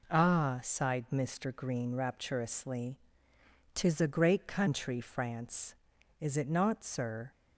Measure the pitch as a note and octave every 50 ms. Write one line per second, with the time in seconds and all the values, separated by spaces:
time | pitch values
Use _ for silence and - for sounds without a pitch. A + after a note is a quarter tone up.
0 | - - E3 D#3+ E3+ F3+ F3+ E3+ D3+ C3+ B2+ B2 - - - - C#3+ C3 B2+ B2+
1 | A#2+ - C#3+ C3+ C3 A#2+ - - - C3+ B2 - - B2+ B2+ A#2+ A#2+ A#2+ B2 B2+
2 | C3 B2+ - - - - C#3 B2 A#2 A#2 - - - C3+ C3 A#2+ A#2+ B2 C3+ _
3 | - _ _ _ _ _ _ _ _ - _ _ _ - _ - - F3+ D#3 -
4 | E3+ C#3+ - E3 E3 E3+ F#3+ G3 - - - - G3+ D#3 C#3 - - - B2 B2
5 | - - - - B2 A#2+ A#2 A#2 A#2+ - - - - - - _ _ _ _ _
6 | _ _ _ _ D3+ D3+ C3 D3+ C#3 C3+ D#3+ F3 F#3+ G#3+ A3 - - - - -
7 | B2 A2+ A2 A2+ A#2 C#3 _ _ _ _ _